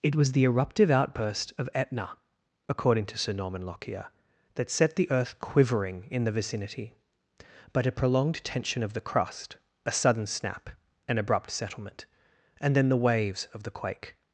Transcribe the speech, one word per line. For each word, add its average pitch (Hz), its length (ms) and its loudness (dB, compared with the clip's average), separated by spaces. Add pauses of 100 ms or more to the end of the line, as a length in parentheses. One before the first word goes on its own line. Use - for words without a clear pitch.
It 151 120 2
was 143 160 4
the 131 140 6
eruptive 131 440 4
outburst 131 680 0
of 131 160 -4
Etna, 127 420 -4 (500)
according 113 400 2
to - 100 -10
Sir - 160 -4
Norman 92 320 -4
Lockyer, 95 420 -10 (480)
that 127 140 -2
set 160 260 2
the 180 160 2
earth 127 280 0
quivering 104 720 2
in 127 140 0
the 110 80 2
vicinity, 107 640 -6 (800)
but 127 120 2
a 127 60 2
prolonged 131 520 2
tension - 380 -4
of 104 120 -4
the 113 80 -6
crust, - 560 -4 (280)
a 113 60 -2
sudden 113 340 2
snap, - 440 -8 (380)
an 120 100 0
abrupt 107 340 -2
settlement, - 540 -10 (560)
and 143 140 2
then 135 120 4
the 131 80 4
waves 113 580 0
of 107 100 -14
the 104 80 -10
quake. - 440 -10 (180)